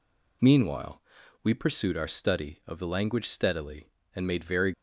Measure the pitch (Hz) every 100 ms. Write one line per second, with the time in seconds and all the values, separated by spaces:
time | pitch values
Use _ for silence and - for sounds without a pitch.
0 | _ _ _ _ 127 143 92 67 - -
1 | _ - - _ 110 123 156 - 98 80
2 | 76 - - 92 76 - - 85 90 90
3 | 107 113 - - 98 82 73 76 - _
4 | _ 98 92 90 85 90 95 87